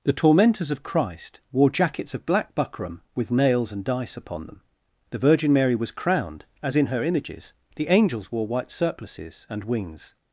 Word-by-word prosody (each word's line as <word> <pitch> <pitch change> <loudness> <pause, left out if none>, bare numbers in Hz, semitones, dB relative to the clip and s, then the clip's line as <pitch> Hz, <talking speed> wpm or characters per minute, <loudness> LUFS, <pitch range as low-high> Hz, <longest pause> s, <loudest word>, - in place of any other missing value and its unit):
The 140 - +2
tormentors 170 +3 +5
of 145 -1 -4
Christ - - -4
wore 135 +2 +5
jackets - - -1
of - - -9
black - - 0
buckram 85 -1 -5
with 120 -2 -4
nails 125 -3 +2
and 100 -1 -7
dice 125 +1 -4
upon 80 -3 -10
them. - - -20 0.5
The - - -6
Virgin 150 +1 +5
Mary 130 -3 +4
was 115 0 -3
crowned, 75 0 -2 0.2
as 140 0 -1
in 145 -2 +4
her 125 -3 -2
images. 165 -2 -4 0.2
The 155 +1 -4
angels 180 - +3
wore 115 -2 -3
white 125 +2 -4
surplices 110 - -5
and 105 -2 -7
wings. 100 -10 -6
125 Hz, 180 wpm, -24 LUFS, 110-150 Hz, 0.5 s, tormentors